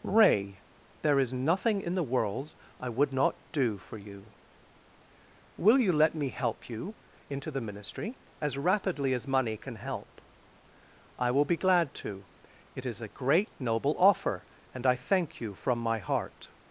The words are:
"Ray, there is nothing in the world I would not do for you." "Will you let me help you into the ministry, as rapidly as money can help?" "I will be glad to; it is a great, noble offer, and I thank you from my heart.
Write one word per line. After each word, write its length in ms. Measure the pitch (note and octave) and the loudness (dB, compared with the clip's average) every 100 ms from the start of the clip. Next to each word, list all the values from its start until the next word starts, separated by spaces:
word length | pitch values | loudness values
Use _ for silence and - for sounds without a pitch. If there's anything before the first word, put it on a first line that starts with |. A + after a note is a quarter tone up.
"Ray, 580 | G3+ G#3 G3 G#2+ G2+ G2 - - - - | 2 4 6 4 -2 -12 -20 -20 -20 -4
there 180 | D3+ C#3 | 0 2
is 140 | B2 | 2
nothing 480 | B2+ C3+ F#3 A3+ G3+ | 0 0 0 0 -2
in 140 | F3 | -2
the 80 | F3+ | -2
world 520 | C3 B2 G#2+ G#2+ D3 - - - | 0 0 0 -2 -8 -14 -20 -10
I 100 | B2+ | -6
would 220 | A2+ C#3 | 0 0
not 260 | C3 D3+ - - | 2 0 0 -6
do 260 | C#3+ B2 G2+ | 0 0 0
for 200 | - A2 | -8 -10
you." 360 | G2+ G2+ G2+ - - - - - - - - - - - - - | -10 -12 -14 -20 -20 -20 -20 -20 -20 -20 -20 -20 -20 -20 -20 2
"Will 240 | E3+ C4+ | 4 6
you 120 | G#3+ | 4
let 220 | D3+ D3+ | 4 4
me 160 | D#3+ C#3 | 2 -4
help 400 | - B2+ - - | 0 -2 -2 -8
you 260 | A2+ E3 - - - - | -6 -6 -10 -20 -20 -8
into 200 | C#3 D#3+ | -6 -4
the 120 | C3 | -4
ministry, 580 | A2 G2+ - - F3 C4 - - | -4 -6 -10 -6 -6 -8 -20 -6
as 180 | D3 C3 | -4 0
rapidly 560 | D3+ G3 G3+ D3 C#3 | 0 2 0 0 0
as 120 | B2+ C3+ | 0 0
money 320 | C3+ B2 A2 | 0 0 -4
can 180 | C3+ A2 | -8 -8
help?" 460 | A#2+ A2 - - - - - - - - - - - - | -6 -6 -8 -20 -20 -20 -20 -20 -20 -20 -20 -20 -20 -4
"I 140 | B2 | 0
will 140 | C3 D3 | 2 2
be 100 | E3+ | 2
glad 380 | F#3 F3+ D#3+ - | 2 2 0 -4
to; 320 | A2+ G2 G2 - - - - - | -8 -8 -12 -20 -20 -20 -12 -6
it 100 | B2 | -6
is 160 | A2+ | -6
a 60 | A2 | -10
great, 420 | - B2+ E3 G#3+ - | -4 2 2 0 -6
noble 360 | A#2+ A2+ C3+ - | -2 0 0 4
offer, 480 | F#3 - C3+ F#2 - - - | 4 4 -2 -4 -8 -20 -12
and 120 | B2+ B2 | -2 0
I 80 | B2+ | 0
thank 440 | - F#3+ E3 - | 2 0 0 -6
you 160 | A2 | -8
from 240 | F#2+ - A#2+ | -4 -2 0
my 200 | A#2 A2+ | 0 -2
heart. 520 | F#2+ C3+ F#2+ - - - - | 0 -2 -2 -12 -20 -20 -20